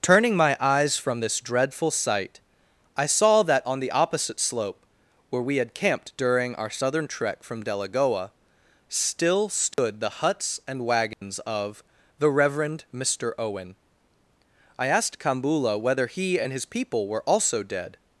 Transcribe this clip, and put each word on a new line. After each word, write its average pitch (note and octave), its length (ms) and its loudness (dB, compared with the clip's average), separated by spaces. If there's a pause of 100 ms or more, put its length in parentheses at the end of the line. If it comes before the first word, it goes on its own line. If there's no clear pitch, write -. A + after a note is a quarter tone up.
Turning G#3+ 340 6
my D#3 240 4
eyes C#3 380 2
from A#2+ 220 -2
this A2+ 200 -2
dreadful C3 520 0
sight, - 500 -2 (540)
I C#3+ 100 0
saw G#3+ 380 6
that D3+ 240 2
on C3+ 140 -2
the C3 100 -4
opposite C#3+ 480 0
slope, G#2 460 -4 (440)
where B2 140 -2
we C#3 140 0
had A#2+ 180 -2
camped - 420 -2
during B2 380 0
our A2 160 -6
southern C#3+ 360 -2
trek - 360 -4
from A#2 180 -10
Delagoa, G2+ 720 -2 (580)
still F#3 580 0
stood A2 520 -2
the G#2+ 100 -4
huts - 580 -2
and C3 180 -6
wagons A2+ 540 -2
of G#2 440 -6 (340)
the D3 140 4
Reverend D3 600 0
Mister B2 480 -4
Owen. G2 360 -6 (1040)
I B2+ 80 0
asked G3 320 0
Kambula C3 600 0
whether B2+ 280 2
he F#3 320 -2
and A#2 120 -2
his C3 140 -6
people A#2+ 420 -4
were G#2+ 160 -4
also D#3 380 2
dead. F#2+ 360 -8 (240)